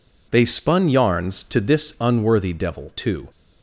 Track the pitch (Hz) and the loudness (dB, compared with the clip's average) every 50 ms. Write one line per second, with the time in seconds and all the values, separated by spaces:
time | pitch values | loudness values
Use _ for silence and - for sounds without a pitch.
0 | _ _ _ _ _ _ - 120 120 117 - - - 147 165 185 190 160 131 131 | _ _ _ _ _ _ 2 2 4 4 0 0 0 0 2 2 2 2 2 2
1 | 123 101 87 87 90 92 92 - - - - 120 104 104 151 151 - - - - | 2 2 0 -2 -2 -6 -8 -8 -12 -4 -2 -2 2 2 0 0 0 -6 -4 -2
2 | 117 120 120 117 107 113 113 107 92 92 85 80 95 85 80 - 69 78 _ - | 0 0 2 2 2 2 2 2 0 -2 -4 -4 -4 -6 -6 -10 -16 -12 _ -6
3 | - 120 92 69 60 - _ _ _ _ _ _ | -4 -4 -4 -4 -8 -14 _ _ _ _ _ _